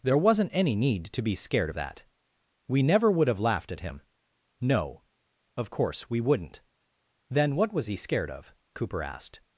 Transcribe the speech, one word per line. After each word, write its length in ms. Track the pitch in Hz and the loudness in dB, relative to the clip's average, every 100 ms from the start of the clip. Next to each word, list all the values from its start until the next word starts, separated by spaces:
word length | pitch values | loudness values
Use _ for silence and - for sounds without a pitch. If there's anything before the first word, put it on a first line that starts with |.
"There 140 | 127 143 | 2 4
wasn't 340 | 196 220 196 | 4 4 2
any 220 | 175 180 | 2 2
need 300 | 104 135 98 | 2 2 0
to 160 | 82 - | -2 -2
be 140 | 110 | 0
scared 340 | 95 - 123 80 | 0 0 0 0
of 80 | |
that. 300 | 78 71 - - _ _ _ _ _ - | -4 -8 -10 -20 _ _ _ _ _ -2
We 160 | 135 | 2
never 280 | 135 202 220 | 4 4 4
would 160 | 175 135 | 4 2
have 120 | 98 | 2
laughed 320 | 113 95 - | 0 -2 -4
at 100 | 87 | -8
him." 200 | 85 71 _ _ _ _ _ _ | -8 -10 _ _ _ _ _ _
"No. 420 | 127 123 73 58 _ _ _ _ _ - | 0 0 0 -10 _ _ _ _ _ -8
Of 120 | 113 | -6
course 400 | - 107 - - | -2 -2 -2 -4
we 120 | 117 | -2
wouldn't." 400 | 120 131 76 - _ _ _ _ _ _ _ | 2 0 -2 -14 _ _ _ _ _ _ _
"Then 260 | 135 147 | 0 0
what 180 | 143 214 | 0 0
was 140 | 185 104 | 0 -4
he 100 | 101 | -4
scared 340 | - 123 78 | -2 -2 -4
of?" 220 | 67 - _ _ | -8 -16 _ _
Cooper 280 | - 110 85 | -6 -4 -4
asked. 380 | 71 62 - - _ | -6 -8 -12 -14 _